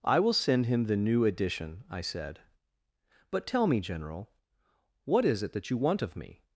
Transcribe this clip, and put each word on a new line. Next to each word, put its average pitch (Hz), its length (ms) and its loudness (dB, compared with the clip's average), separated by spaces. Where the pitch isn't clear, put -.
"I 139 160 4
will 220 140 2
send 127 320 2
him 120 200 2
the 107 120 2
new 113 280 4
edition," 92 640 -2
I 92 140 -8
said. 76 400 -8
"But 190 160 -4
tell 233 220 2
me, 127 120 4
General, 82 520 -8
what 226 200 2
is 110 180 2
it 98 100 -6
that - 160 -6
you 127 80 0
want 151 240 0
of 98 140 -6
me?" 87 260 -12